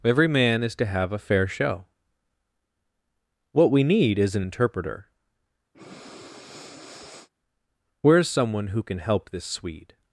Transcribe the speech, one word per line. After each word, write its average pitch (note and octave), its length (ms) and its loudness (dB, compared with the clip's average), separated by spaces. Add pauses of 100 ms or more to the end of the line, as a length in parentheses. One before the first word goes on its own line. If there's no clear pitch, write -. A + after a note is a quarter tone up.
Every B2+ 240 2
man A#2+ 360 2
is A2+ 140 -4
to A#2+ 100 -2
have F#2 240 -2
a G#2+ 80 -6
fair F#2+ 260 0
show. F#2+ 400 -6 (1700)
What D3 180 4
we C3+ 140 4
need C#3+ 340 2
is G2+ 180 0
an G2+ 60 0
interpreter. F#2 680 -4 (3000)
Where's D#3+ 300 4
someone G#2+ 380 -2
who G#2+ 140 -4
can F#2+ 160 -6
help G2+ 340 -2
this F2 160 -10
Swede?" E2 500 -12 (160)